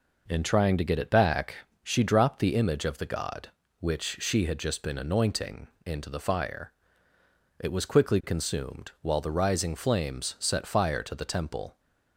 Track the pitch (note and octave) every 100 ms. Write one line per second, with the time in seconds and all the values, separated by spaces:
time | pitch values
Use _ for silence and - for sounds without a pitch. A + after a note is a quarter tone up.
0 | _ _ - E2 E2+ G#2+ G2+ F2+ E2 D#2
1 | - A2 F#2 D2+ - - - _ - -
2 | B2 G#2+ C3 - G2 A2+ G#2+ D2 D#2+ -
3 | D#2+ - - - - _ _ _ E2+ D2+
4 | - - - A2+ E2 D2+ D#2 - - C#2
5 | C#2+ G2+ A2+ - G1+ - - _ - D2+
6 | D2+ C#2 - F#2 C#2 - - _ _ _
7 | _ _ _ _ _ _ D#2+ F2+ - D3
8 | C#3 G2+ - E2 - D2 C2 - - _
9 | D#2+ D2+ D2+ D#2+ G2 F#2 E2+ D#2 C3 G#2+
10 | D2 B1 - - - F2+ - G#2+ F2 C2+
11 | - D2 - F#2 D#2 A1+ G1+ _ _ _
12 | _